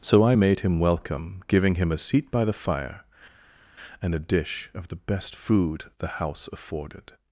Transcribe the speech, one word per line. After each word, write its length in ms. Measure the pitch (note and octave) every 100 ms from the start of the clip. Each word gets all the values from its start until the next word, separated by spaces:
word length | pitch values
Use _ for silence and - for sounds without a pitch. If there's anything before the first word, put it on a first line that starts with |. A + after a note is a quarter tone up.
So 200 | - G#2
I 120 | A2+
made 280 | B2+ G2 F#2+
him 180 | F#2+ E2
welcome, 640 | E2+ F2 - D2 E2 F#2+ -
giving 260 | G2 F#2+
him 160 | F2+ F2+
a 80 | D#2+
seat 320 | - C#3 -
by 140 | A#2+
the 80 | A2
fire, 520 | G#2 - C#2+ C2+ - _ _ - _ _ _ _ - - -
and 140 | F#2 E2
a 40 |
dish 500 | D#2 F#2 - - -
of 140 | - E2
the 80 | E2+
best 400 | - G2 - -
food 560 | - G#2+ E2+ D#2 - _
the 100 | D#2+
house 400 | - D#2 D2 -
afforded. 580 | - - D#2 D2+ - - _ _